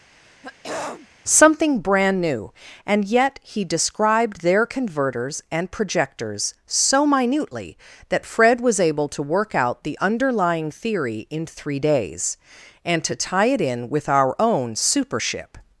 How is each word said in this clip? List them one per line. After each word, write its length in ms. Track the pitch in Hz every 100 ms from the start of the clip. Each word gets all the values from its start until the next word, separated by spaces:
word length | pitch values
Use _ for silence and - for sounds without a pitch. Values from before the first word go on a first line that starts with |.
| _ _ _ _ 262 _ - 311 285 240 262 _ -
Something 520 | - 311 302 311 254
brand 400 | 185 196 196 190
new, 320 | 170 120 92 _ - - -
and 180 | 208
yet 360 | 202 240 269 -
he 220 | - 214
described 760 | 180 160 - - 214 220 233 190
their 220 | 165 196
converters 800 | 233 269 240 147 135 120 127 156 _
and 220 | 160 185
projectors 840 | - 202 - 226 - 110 104 - - _
so 380 | - - 269
minutely 720 | 294 277 240 294 - 117 87 - - - -
that 140 | 180
Fred 360 | - - 226 240
was 180 | 247 196
able 300 | 165 147 147
to 160 | -
work 280 | 143 180 214
out 300 | 165 123 -
the 160 | 156 -
underlying 720 | 180 226 269 233 175 165 156
theory 560 | - 233 202 127 110 -
in 160 | 151 160
three 320 | - 151 139
days, 580 | 151 143 90 85 - - _ - - _
and 180 | - 170
to 100 | 160
tie 320 | - - 185 226
it 120 | 269
in 300 | 147 120 120
with 180 | 147 -
our 300 | 139 131 -
own 380 | 226 180 120
super 460 | 110 - 285 254 120
ship. 400 | - 87 78 - - _